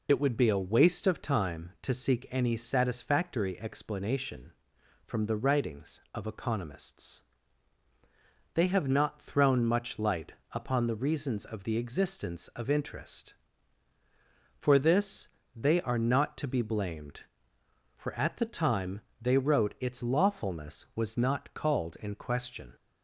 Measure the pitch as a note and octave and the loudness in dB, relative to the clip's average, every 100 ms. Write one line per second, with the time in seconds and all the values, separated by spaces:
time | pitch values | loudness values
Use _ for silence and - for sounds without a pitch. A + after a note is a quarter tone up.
0 | - C3+ C#3+ A#2 A#2+ G2 F#2 A2+ E3+ - | 2 2 2 4 4 4 2 6 6 6
1 | G3 E3+ - C3+ F#2 E2 F2 - - A#2+ | 0 -2 0 0 0 -2 -8 -8 -4 -2
2 | - B2+ - C3 B2 A#2 - C3 B2+ A#2+ | 0 0 -2 -2 0 0 0 0 0 -2
3 | - D3 F3 A#2+ F#2+ F2+ G#2+ - - G2 | -2 -2 0 -2 -2 -2 -8 -8 -6 -4
4 | G2+ C3 - C2+ D#2+ _ _ _ _ _ | 0 -2 -4 -10 -16 _ _ _ _ _
5 | _ A2 G#2+ G#2+ B2+ D3 G2 D2 - - | _ -2 0 0 2 2 -2 -8 -12 -14
6 | _ - G#2 - - A2 D#2+ - - - | _ -6 -6 -6 -2 -2 -4 -8 -10 -10
7 | - - _ _ _ _ _ _ _ _ | -10 -10 _ _ _ _ _ _ _ _
8 | _ _ _ _ _ - F3+ F#3 C#3 C#3 | _ _ _ _ _ 0 2 2 4 2
9 | D3 - - C#3+ C#3 B2+ A#2 A#2 A#2 - | 2 -2 -2 4 6 6 4 2 -2 0
10 | G#2+ F2 - - _ A#2+ - B2+ A#2 G#2+ | 0 0 -4 -18 _ -8 -2 0 0 0
11 | C3+ D#3 C#3 G#2 - G#2+ A2+ A2 A#2+ C3+ | 0 0 -2 -4 -4 -6 -2 -2 -2 0
12 | F#3+ - F#2+ F2 - - A2+ D3 C#3+ - | -2 -2 -6 -6 -8 -6 0 0 0 -10
13 | - - - _ _ _ _ _ _ _ | -8 -10 -10 _ _ _ _ _ _ _
14 | _ _ _ _ _ _ - C#3 D3+ F#3 | _ _ _ _ _ _ 4 6 6 2
15 | G3+ - - _ _ A2+ C3 E3+ B2+ A#2+ | 2 -6 -8 _ _ -4 0 2 2 0
16 | A#2 B2+ D3+ - C3 B2+ G#2+ G#2+ F#2+ D#2+ | 2 2 0 -4 -2 -2 0 0 0 -4
17 | D2 - - _ _ _ _ _ _ _ | -10 -14 -20 _ _ _ _ _ _ _
18 | B2+ - C#3+ - A3+ - D#3 G#2+ F2+ G2+ | -8 -2 -4 0 -4 0 2 2 -2 -6
19 | _ _ B2 C3 C3 C#3+ G#2 - B2 - | _ _ 0 2 4 2 2 -2 -6 -4
20 | A#2+ C3+ G3 - G2+ E2+ D2+ - - - | 0 2 2 0 -4 -4 -8 -10 -8 -4
21 | A2 - B2 C#3 - - D#3 B2+ E2+ - | -2 0 0 0 -6 -4 0 0 -2 -6
22 | G#2 G#2 - B2 - - C2 - _ _ | -8 -8 -4 -2 -2 -10 -14 -18 _ _